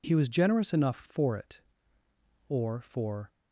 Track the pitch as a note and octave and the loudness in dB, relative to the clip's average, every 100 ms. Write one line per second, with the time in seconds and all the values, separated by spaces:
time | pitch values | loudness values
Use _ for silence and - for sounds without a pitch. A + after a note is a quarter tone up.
0 | - E3 C3+ C#3 F#3 A3+ G3+ D#3+ C#3 - | 2 2 2 2 2 2 0 0 0 -2
1 | - - C#3 G#2+ - - _ _ _ _ | -8 -2 0 -2 -10 -20 _ _ _ _
2 | _ _ _ _ _ C3+ A2+ A#2 - B2 | _ _ _ _ _ -4 -2 -6 -8 -6
3 | A2 G#2 G#2 _ _ | -4 -6 -10 _ _